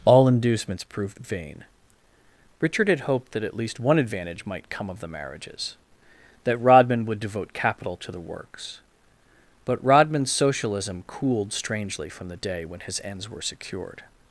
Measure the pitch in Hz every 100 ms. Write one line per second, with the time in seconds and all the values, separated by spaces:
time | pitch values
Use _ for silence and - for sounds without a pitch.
0 | - 127 131 123 120 110 - 90 - -
1 | 101 - 120 95 76 - - _ _ _
2 | _ _ _ _ _ _ 165 - 202 160
3 | 135 131 - 110 107 107 113 - 120 160
4 | 120 101 85 87 104 92 - - 104 92
5 | 85 78 69 73 - - - - _ _
6 | _ - - _ - 117 123 127 123 117
7 | 110 104 104 101 90 - 117 - 95 90
8 | - 90 85 85 - - - - _ _
9 | _ _ _ _ _ _ - 123 127 139
10 | 156 151 131 - 139 135 113 101 98 90
11 | - - 135 117 101 - - 107 101 -
12 | 78 - 92 87 101 87 82 87 - -
13 | 101 98 104 - - - - 92 - -
14 | - _ _